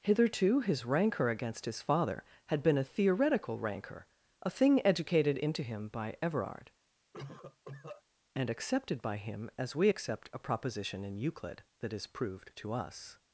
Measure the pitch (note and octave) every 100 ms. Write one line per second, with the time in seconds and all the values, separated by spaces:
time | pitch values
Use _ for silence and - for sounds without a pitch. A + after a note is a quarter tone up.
0 | - G#3 A#3 - F#3+ C4+ G3 C3+ A#2 D3
1 | G#3+ - B2 A2 A#2+ A2 - - - D#3
2 | C3 F2 - - - D3 D#3+ C#3+ C3+ -
3 | G3 F#3 C#4+ C4+ - A2+ A2 G2 - -
4 | - _ _ _ - - C4+ C4+ G3 F3
5 | D#3 E3 D3 C#3 D3+ D#3 A#2 G#2+ G#2+ A#2
6 | A2 - E3+ D3+ F#2+ - - _ _ _
7 | _ - C#3 - - _ - C#3 D3+ -
8 | _ _ _ C3+ B2 A#2 - C4 - B2+
9 | A2+ G#2 G#2 G2+ A2+ - C3 D3 G#3 F#3+
10 | - A2 - - - A#2 C3 G#2+ G2 F#2+
11 | G2+ G2+ C#3+ - E2+ - - _ A2+ G#2
12 | - - A2+ F#2 - - G#2 A#2+ D#2+ -
13 | - - _